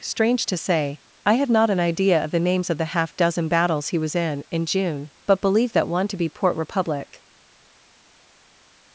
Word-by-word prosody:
Strange 230 +2 +1
to 185 - -1
say, 155 -4 -1 0.2
I 210 +2 +5
have 275 +1 0
not 225 -1 +4
an 195 -3 +1
idea 175 0 +2
of 155 - -6
the 170 - +1
names 180 +1 0
of 165 - -3
the 165 - 0
half 165 -1 -2
dozen 170 -1 +1
battles 165 -3 +1
he 170 - -1
was 155 0 -3
in, 155 -5 -2
in 165 0 -2
June, 155 -4 -2 0.2
but 195 -2 +4
believe 215 +4 +2
that - - +2
one 180 +3 -1
to 200 -1 -7
be 170 -2 0
Port 180 +3 -1
Republic. 160 -3 -4
170 Hz, 195 wpm, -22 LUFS, 160-195 Hz, 0.2 s, I